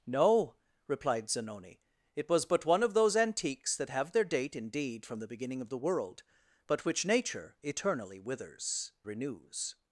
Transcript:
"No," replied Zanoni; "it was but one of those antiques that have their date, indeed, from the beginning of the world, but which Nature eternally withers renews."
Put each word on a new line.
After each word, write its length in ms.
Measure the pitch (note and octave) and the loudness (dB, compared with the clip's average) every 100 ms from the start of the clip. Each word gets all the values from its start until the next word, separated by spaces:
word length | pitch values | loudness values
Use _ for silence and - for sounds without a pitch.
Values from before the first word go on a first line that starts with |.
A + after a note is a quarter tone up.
| - | -4
"No," 480 | C3 F3+ A3+ D3 _ _ _ - | 4 6 6 2 _ _ _ -4
replied 420 | C#3 C#3+ A#2 G#2+ | -2 0 0 -2
Zanoni; 500 | B2+ A2 G#2 F2+ - _ _ _ | -4 -4 -10 -14 -20 _ _ _
"it 120 | - D3+ | -8 2
was 200 | E3+ - | 2 4
but 180 | E3+ | 2
one 160 | D3+ F3+ | 4 4
of 140 | A#3 | 4
those 200 | G#3 A3 | 4 6
antiques 640 | G#3+ A3+ G#3+ D3 C3+ - - | 4 2 0 -4 -4 -4 -2
that 140 | C#3 | -2
have 220 | C3+ D3+ | -2 0
their 100 | A3+ | 2
date, 320 | F#3 D3 C#3 | 2 0 -2
indeed, 500 | C#3 A2 D3 C#3 A2+ | -6 -4 -4 -4 -6
from 140 | - A2 | -10 -10
the 80 | A2 | -8
beginning 340 | A#2 B2 C3 | -8 -6 -6
of 80 | A#2 | -6
the 80 | C3 | -4
world, 460 | D3+ E3+ F#2+ - _ _ _ _ | 0 0 -2 -10 _ _ _ _
but 200 | _ D3 | _ 0
which 200 | E3+ - | 0 0
Nature 500 | F3 A#3+ A#3 G2+ D#2+ _ | 2 2 0 -8 -12 _
eternally 580 | D3 - G3 D3 F#2+ F#2+ | -6 -2 -2 -2 -6 -10
withers 760 | G#2 C3+ F2+ C2+ - - - _ G#2 | -8 -6 -8 -8 -6 -6 -6 _ -10
renews." 720 | G#2+ C#3 F#2+ B1+ - - - _ | -6 -6 -8 -12 -10 -10 -10 _